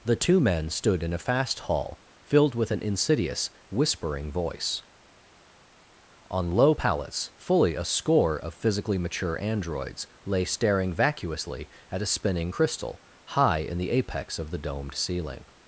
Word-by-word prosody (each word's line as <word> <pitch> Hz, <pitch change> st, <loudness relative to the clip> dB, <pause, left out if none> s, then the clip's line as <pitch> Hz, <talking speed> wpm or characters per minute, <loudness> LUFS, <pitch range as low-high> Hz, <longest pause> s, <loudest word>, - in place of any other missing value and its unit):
The 120 Hz, +1 st, +3 dB
two 180 Hz, +10 st, +5 dB
men 80 Hz, -, +2 dB
stood 90 Hz, +1 st, +1 dB
in 85 Hz, +1 st, -2 dB
a 85 Hz, -, -3 dB
fast 125 Hz, +6 st, 0 dB
hall -, -, -3 dB, 0.2 s
filled 145 Hz, -3 st, +5 dB
with 115 Hz, -2 st, -1 dB
an -, -, -1 dB
insidious, 105 Hz, +9 st, +1 dB, 0.2 s
whispering 75 Hz, -2 st, 0 dB
voice. 85 Hz, +2 st, -2 dB, 1.5 s
On 90 Hz, -2 st, -2 dB
low 140 Hz, -, +6 dB
pallets, 155 Hz, -, -1 dB
fully -, -, +3 dB
a -, -, -3 dB
score 75 Hz, -2 st, +3 dB
of 80 Hz, +1 st, -9 dB
physically 105 Hz, 0 st, 0 dB
mature 85 Hz, -1 st, -3 dB
androids 100 Hz, -7 st, -4 dB, 0.2 s
lay 95 Hz, -2 st, 0 dB
staring 95 Hz, -3 st, +1 dB
vacuously -, -, -1 dB, 0.2 s
at 95 Hz, +2 st, -3 dB
a 105 Hz, -, +1 dB
spinning 90 Hz, -4 st, 0 dB
crystal 160 Hz, -, -1 dB, 0.2 s
high 75 Hz, -, +3 dB
in 85 Hz, +3 st, -5 dB
the 90 Hz, 0 st, -2 dB
apex 130 Hz, +1 st, -2 dB
of 80 Hz, -1 st, -7 dB
the -, -, -4 dB
domed 70 Hz, -1 st, -7 dB
ceiling. 90 Hz, -7 st, -3 dB
90 Hz, 150 wpm, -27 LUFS, 80-110 Hz, 1.5 s, low